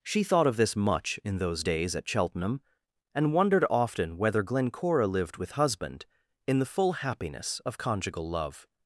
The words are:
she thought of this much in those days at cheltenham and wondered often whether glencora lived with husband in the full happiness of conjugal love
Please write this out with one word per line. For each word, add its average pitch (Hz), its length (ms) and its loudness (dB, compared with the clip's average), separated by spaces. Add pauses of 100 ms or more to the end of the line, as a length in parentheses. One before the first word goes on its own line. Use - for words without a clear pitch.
she 208 200 0
thought 170 240 4
of 117 100 2
this 110 180 4
much 101 480 0
in 98 140 -4
those 85 260 -2
days 85 340 0
at - 120 -6
cheltenham 95 540 -2 (520)
and 151 200 2
wondered 190 360 4
often 98 480 0
whether 107 260 2
glencora 127 640 0
lived 92 300 -2
with 92 140 -6
husband 117 540 -2 (420)
in 135 120 4
the 131 60 2
full 185 280 0
happiness 95 720 -6
of 123 140 -6
conjugal 92 520 -4
love 78 380 -4 (180)